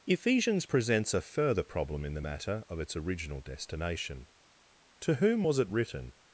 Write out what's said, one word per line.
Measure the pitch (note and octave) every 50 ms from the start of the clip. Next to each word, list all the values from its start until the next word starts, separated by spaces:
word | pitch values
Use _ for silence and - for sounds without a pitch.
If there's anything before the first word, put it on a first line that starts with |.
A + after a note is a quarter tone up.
| _
Ephesians | - F3+ - - A#3+ C4 B3 G#3+ A#3+ G#3+ F#3 -
presents | - - C3 A2+ A#2 A#2 G#2+ G#2+ - -
a | F#2
further | - - - D3 D3 C#3+ A#2 F#2 D#2+
problem | - - F2 D2 C#2 D2+ D2 D2
in | D2 D2+
the | D2+
matter | D2 D2 D2 D2+ - G2+ G2+ A2 A2 -
of | F2 E2
its | D#2 - -
original | E2+ D#2 F2+ F#2 E2+ E2 D2+ C#2+ C#2
destination. | C2+ - C2+ - - - - D#2 E2+ E2+ E2+ D#2 - - C#2+ C2 C2 _ _ _ _ _ _ _ _ _ _ _ _ _ _ _
To | - - D#3
whom | B2 F3+ G#3+ A#3 A3+
was | G3 D#3+ D3
it | C3 A#2+ F#2
written | G2 A#2 A#2 - - C#2 B1 B1+ - _ _ _